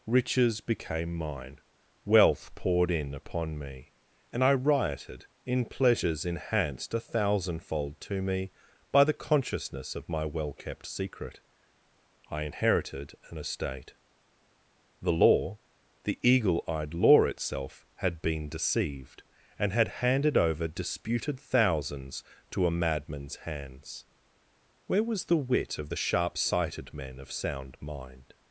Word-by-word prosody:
'Riches 120 -1 +3
became 85 -7 -3
mine, 75 -4 -7 0.5
wealth - - +6
poured 90 -1 +2
in 75 -5 -1
upon 80 +2 -5
me, 65 -3 -11 0.4
and 120 - +1
I 135 +2 +7
rioted 130 - 0 0.2
in 125 -1 +1
pleasures 115 - +2
enhanced 75 - -2
a 115 - +1
thousandfold 85 -10 -2
to 100 -1 -3
me 95 0 -2 0.4
by 140 0 +9
the 155 +2 +2
consciousness 135 - -1
of - - -8
my 80 -2 -1
well 75 -1 -3
kept - - -10
secret. 95 0 -7 0.9
I 75 0 -3
inherited 70 -1 0 0.2
an - - -10
estate. 65 -1 -5 1.1
The - - +2
law 80 - +5 0.4
the - - -2
eagle 110 -9 +5
eyed 80 -1 -3
law 85 - +8
itself 65 -1 -5
had 85 -3 -2
been 80 -2 -1
deceived, 70 -2 -2 0.4
and 105 -1 +1
had 115 +2 +1
handed 135 +4 +3
over 80 0 +3
disputed 120 - -3
thousands 75 - 0 0.3
to 90 - +1
a 85 - +3
madman's 75 -4 -2
hands. 70 -3 -9 0.8
Where 205 +3 +3
was 225 -4 -2
the 170 - +4
wit 130 -4 0
of 75 -1 -7
the - - -4
sharp 85 0 +1
sighted - - 0
men 65 -3 -9
of 65 - -11
sound 65 -2 -4
mind? 65 -3 -11
85 Hz, 130 wpm, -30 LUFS, 75-115 Hz, 1.1 s, by